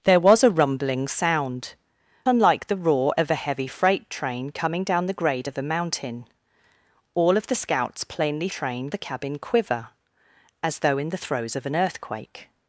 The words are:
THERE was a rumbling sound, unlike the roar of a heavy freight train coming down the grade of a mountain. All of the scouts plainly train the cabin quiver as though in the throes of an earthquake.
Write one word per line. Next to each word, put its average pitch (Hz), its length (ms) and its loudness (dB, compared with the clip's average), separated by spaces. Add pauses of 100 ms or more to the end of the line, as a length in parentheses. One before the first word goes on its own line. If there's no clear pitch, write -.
THERE 180 160 6
was 196 240 8
a 247 60 8
rumbling 139 580 0
sound, 139 680 -2 (500)
unlike 226 420 4
the 196 100 0
roar 143 400 2
of 160 120 0
a 156 60 2
heavy 139 320 -4
freight - 420 0
train 131 400 -6
coming 170 360 -4
down 180 220 0
the - 120 -6
grade 139 300 0
of 135 100 -6
a 139 40 -4
mountain. 143 680 -4 (880)
All 175 200 4
of 214 120 -2
the 247 80 -2
scouts - 480 -4
plainly 151 460 -2
train 127 420 -6
the - 140 -8
cabin 139 340 -6
quiver 120 500 -2 (760)
as 156 160 -4
though 143 180 2
in 147 140 -4
the 180 120 -6
throes 120 340 -4
of 131 100 -6
an 139 80 -4
earthquake. - 760 -4 (200)